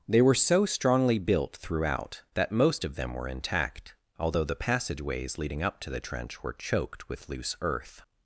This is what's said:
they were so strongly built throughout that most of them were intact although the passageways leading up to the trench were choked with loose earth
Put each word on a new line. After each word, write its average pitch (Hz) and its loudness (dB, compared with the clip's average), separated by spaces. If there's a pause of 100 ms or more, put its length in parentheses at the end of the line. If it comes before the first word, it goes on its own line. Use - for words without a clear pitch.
they 113 6
were 131 8
so 185 4
strongly 127 2
built 85 2
throughout - -2 (100)
that - 0
most 135 2
of 69 -4
them 64 -4
were 62 -6
intact 65 -4 (240)
although 82 2
the 73 -2
passageways 69 -4
leading 73 -4
up 101 -2
to - -10
the 64 -6
trench 60 -8
were 62 -6
choked - -4
with - -10
loose 64 -6
earth 73 -4 (240)